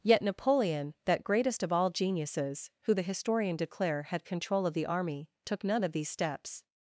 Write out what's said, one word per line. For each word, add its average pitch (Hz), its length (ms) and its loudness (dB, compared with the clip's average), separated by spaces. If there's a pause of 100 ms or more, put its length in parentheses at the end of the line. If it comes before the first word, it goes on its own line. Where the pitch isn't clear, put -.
Yet 220 180 6
Napoleon, 185 720 0 (100)
that - 180 2
greatest 233 380 0
of 170 100 -2
all 175 200 2
geniuses, 156 800 -2 (100)
who 220 120 2
the 185 100 2
historian 196 520 0
declare 160 480 -2
had 165 220 -6
control 185 400 -2
of 165 80 0
the 156 120 -2
army, 160 440 -4 (160)
took - 180 -4
none 208 200 0
of 170 80 -2
these 151 180 -4
steps. - 540 -6 (220)